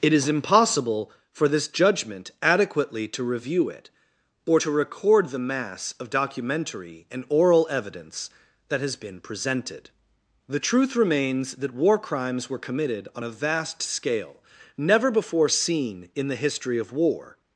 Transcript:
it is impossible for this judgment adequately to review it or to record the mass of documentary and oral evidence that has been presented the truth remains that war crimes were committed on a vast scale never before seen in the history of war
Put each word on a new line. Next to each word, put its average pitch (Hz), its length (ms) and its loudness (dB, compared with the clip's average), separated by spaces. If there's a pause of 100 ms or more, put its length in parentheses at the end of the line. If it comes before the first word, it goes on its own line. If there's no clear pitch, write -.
it 151 120 4
is 143 140 2
impossible 147 840 2 (200)
for - 160 0
this 147 200 0
judgment 117 640 0 (100)
adequately 147 680 0
to - 140 -6
review 123 460 -2
it - 220 -14 (560)
or 160 120 6
to 156 140 2
record 160 600 2
the 131 80 -6
mass 123 600 -6
of 127 100 -10
documentary 123 1000 -4
and 127 180 -8
oral 165 400 6
evidence 95 640 -8 (380)
that 139 120 -2
has 135 140 -4
been 95 260 -12
presented 120 720 -6 (580)
the 143 120 -2
truth 262 340 2
remains 135 640 0
that 131 180 -6
war 185 240 4
crimes 127 500 -4
were 127 120 -6
committed 127 560 -4
on 120 80 -8
a 117 80 -6
vast 151 500 -4
scale 110 560 -4 (400)
never 208 340 2
before 165 380 2
seen 117 680 -2
in 139 140 -2
the 131 80 -4
history 127 420 -2
of 110 140 -4
war 131 460 0 (160)